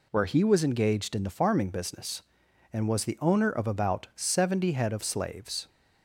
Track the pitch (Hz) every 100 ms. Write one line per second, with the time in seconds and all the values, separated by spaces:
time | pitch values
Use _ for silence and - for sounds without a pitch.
0 | _ 107 98 147 214 196 151 117 107 107
1 | - 107 98 - 185 190 95 90 85 -
2 | - - _ _ _ _ _ 113 107 110
3 | - - 156 208 214 - 110 101 101 92
4 | - - - - 185 190 180 135 113 107
5 | - 104 87 85 - - - _ _ _